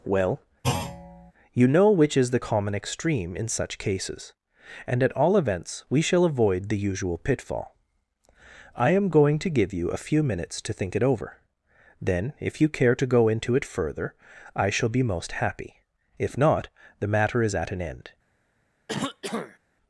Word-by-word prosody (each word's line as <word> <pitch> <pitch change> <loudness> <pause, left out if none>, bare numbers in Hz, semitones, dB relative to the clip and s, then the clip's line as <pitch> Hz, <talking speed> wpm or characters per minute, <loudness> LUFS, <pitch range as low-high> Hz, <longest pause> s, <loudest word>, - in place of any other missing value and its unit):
Well, 95 -1 0 1.1
you 125 +1 +6
know 185 +10 +7
which 150 -8 +5
is 125 -1 +3
the 120 - +2
common 105 -3 -2
extreme 100 - -3
in 110 - -4
such 115 - -3
cases; 95 -3 -5 0.5
and 125 +1 +1
at 130 - +3
all 185 +6 +4
events 95 - -2
we 135 +5 +3
shall 180 +2 +4
avoid 105 - +1
the 105 - -1
usual 95 -4 -3
pitfall. - - -4 1.0
I - - +3
am 195 +1 +3
going 150 -2 +6
to 195 - -3
give 120 -7 +2
you 85 -2 -3
a - - -4
few 155 0 +1
minutes 95 - -4
to - - -5
think - - -6
it - - +1
over; - - -1 0.6
then, 95 +9 -2
if - - -6
you 155 0 +5
care 125 -5 +3
to 135 +1 -1
go 120 -3 +5
into 115 +3 0
it 135 - +1
further, - - -5 0.4
I 95 - +1
shall 120 +3 +1
be 125 +3 +1
most 85 -9 -4
happy; - - -5 0.3
if - - -4
not, - - +3 0.3
the 105 - -2
matter 105 +3 +2
is 110 -2 0
at 95 - -3
an 90 -3 -5
end." 65 -7 -11
120 Hz, 170 wpm, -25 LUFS, 100-145 Hz, 1.1 s, know